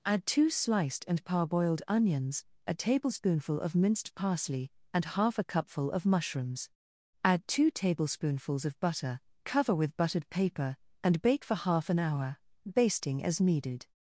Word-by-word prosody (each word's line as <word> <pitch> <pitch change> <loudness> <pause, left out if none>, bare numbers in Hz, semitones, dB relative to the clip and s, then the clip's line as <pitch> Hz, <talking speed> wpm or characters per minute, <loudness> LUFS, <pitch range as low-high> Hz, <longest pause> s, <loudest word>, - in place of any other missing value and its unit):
Add 205 -1 +1
two 300 +2 +5
sliced 205 - +1
and 170 -3 -1
parboiled 170 -1 0
onions, 155 -11 +1 0.2
a 170 - -1
tablespoonful 185 - 0
of 175 -1 -4
minced 200 +4 +2
parsley, 150 -8 -2 0.2
and 175 -2 +2
half 215 +7 +1
a 210 - +1
cupful 150 -4 -3
of 185 +1 -2
mushrooms. 135 -9 -1 0.5
Add 180 -2 +4
two 300 +2 +5
tablespoonfuls 150 - -1
of 145 -2 -4
butter, 155 -8 -2 0.3
cover 255 -5 +2
with 155 -1 -1
buttered 165 -2 0
paper, 155 -8 -1 0.3
and 175 -3 +3
bake 255 +4 +3
for 220 - -1
half 170 -3 0
an 175 - +3
hour, 145 -4 -2 0.3
basting 175 - +2
as 175 +2 0
needed. 135 -9 0
170 Hz, 150 wpm, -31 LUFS, 145-195 Hz, 0.5 s, two